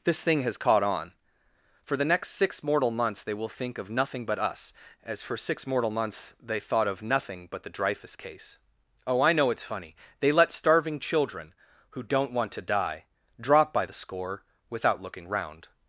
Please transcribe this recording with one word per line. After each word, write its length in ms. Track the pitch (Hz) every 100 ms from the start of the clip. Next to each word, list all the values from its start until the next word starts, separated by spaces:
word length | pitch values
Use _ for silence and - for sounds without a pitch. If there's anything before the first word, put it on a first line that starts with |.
This 200 | - 165
thing 180 | 170 156
has 160 | 123 101
caught 240 | 127 107
on. 320 | 101 90 82 _ _ _ _ _ _ _
For 120 | -
the 100 | 135
next 260 | 147 175 -
six 320 | - 190 -
mortal 260 | 147 147 127
months 340 | 113 120 101
they 120 | -
will 140 | 104 110
think 280 | - 123 117
of 120 | 98
nothing 360 | 117 139 131
but 140 | 110 104
us, 340 | 101 - - - - _
as 180 | - 110
for 160 | - 117
six 300 | - 156 135
mortal 240 | 131 117
months 420 | 110 110 - - -
they 180 | 110 110
thought 280 | - 117 104
of 160 | 95
nothing 440 | 107 135 - 92 90
but 100 | 95
the 80 | -
Dreyfus 460 | 82 98 104 -
case. 420 | - 92 80 - - _ _ _ _
Oh, 160 | - 127
I 100 | 151
know 200 | 160 135
it's 120 | 113
funny. 320 | - 101 82 _ - _
They 120 | 139
let 200 | 156 170
starving 480 | - 156 160 156 151
children, 540 | - 160 135 90 80 _ _ _ _
who 100 | 131
don't 320 | 113 139 135
want 180 | 123 107
to 80 | -
die, 440 | 95 104 87 80 _ _ _ -
drop 340 | 120 147 151
by 120 | 110
the 100 | 92
score 500 | - - 92 92 98 _ _ _
without 320 | 113 120 90
looking 260 | 92 - 87
round. 420 | 101 82 78 - _